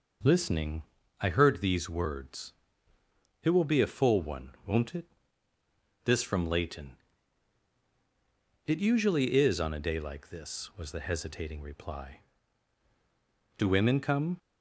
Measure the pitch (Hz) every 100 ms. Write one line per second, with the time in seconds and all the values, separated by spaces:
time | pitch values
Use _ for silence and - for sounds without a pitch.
0 | _ _ 127 175 - 80 76 80 - _
1 | _ _ 98 87 143 98 98 90 - 85
2 | 82 71 69 - - _ _ _ _ _
3 | _ _ _ _ 160 180 151 151 104 -
4 | 131 104 76 67 65 - 95 107 117 170
5 | - _ _ _ _ _ _ _ _ _
6 | - 120 - 92 82 85 85 - 69 -
7 | _ _ _ _ _ _ _ _ _ _
8 | _ _ _ _ _ _ - 160 202 233
9 | 208 160 127 131 139 82 80 78 80 80
10 | 73 71 - 85 76 - - - 82 87
11 | 92 85 78 - 80 73 73 71 - 69
12 | 69 69 _ _ _ _ _ _ _ _
13 | _ _ _ _ _ - 101 95 113 139
14 | 139 143 156 180 _ _